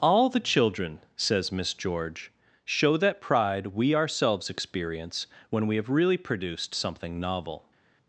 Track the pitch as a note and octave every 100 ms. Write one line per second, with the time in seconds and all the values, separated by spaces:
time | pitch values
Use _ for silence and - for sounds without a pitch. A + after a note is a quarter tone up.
0 | D#3 G3+ B3+ B3 - - A2+ G2 F2 D2+
1 | _ - - G#2 F2 F#2 F2+ - F#2+ E2+
2 | E2 E2 - _ _ _ - - D3 D#3+
3 | G3 - - B2+ G2+ G2 G2+ G2+ C3 D3+
4 | D#3 - B2 G2 - - - F#2+ E2+ E2
5 | E2+ - - - _ A2 G#2+ G#2+ A2 C#3+
6 | F3+ F3+ - A2 F2+ E2 - - G2 E2+
7 | E2+ E2+ F2+ F#2 D#2+ D#2 _ _ _ _